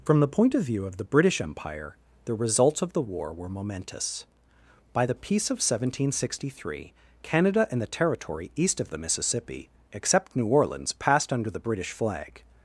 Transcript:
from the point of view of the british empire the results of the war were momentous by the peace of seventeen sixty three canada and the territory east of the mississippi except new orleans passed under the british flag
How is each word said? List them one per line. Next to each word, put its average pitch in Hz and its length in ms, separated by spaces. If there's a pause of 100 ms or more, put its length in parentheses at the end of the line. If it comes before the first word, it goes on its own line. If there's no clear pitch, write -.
from 151 160
the 143 80
point 233 280
of 254 80
view 107 240
of 92 100
the 104 60
british 165 400
empire 76 560 (260)
the 117 100
results 120 460
of 175 140
the 170 80
war 85 320
were 90 160
momentous 98 760 (680)
by 120 120
the 123 120
peace - 340
of 254 100
seventeen 131 520
sixty - 380
three - 440 (300)
canada 190 480
and 120 100
the 104 60
territory 95 680
east 175 240
of 107 100
the 80 80
mississippi - 720 (220)
except - 440
new 123 100
orleans 90 460
passed - 400
under 113 180
the 90 160
british 104 280
flag 95 520 (200)